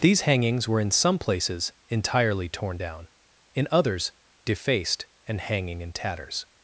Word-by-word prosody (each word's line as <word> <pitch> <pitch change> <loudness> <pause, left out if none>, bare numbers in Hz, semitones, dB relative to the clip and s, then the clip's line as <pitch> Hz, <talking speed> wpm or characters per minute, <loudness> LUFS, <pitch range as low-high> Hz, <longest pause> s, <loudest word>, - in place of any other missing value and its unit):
These 185 +4 +7
hangings 125 -4 +3
were 110 0 +2
in 105 -1 0
some 175 - +5
places 90 - -1
entirely 110 -5 +1
torn 90 0 -6
down, 85 -2 -9 0.5
in 135 +2 0
others 130 - +2 0.3
defaced - - 0 0.2
and 105 -5 -4
hanging 90 -5 -3
in 85 0 -10
tatters. - - -5
105 Hz, 145 wpm, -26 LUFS, 90-125 Hz, 0.5 s, These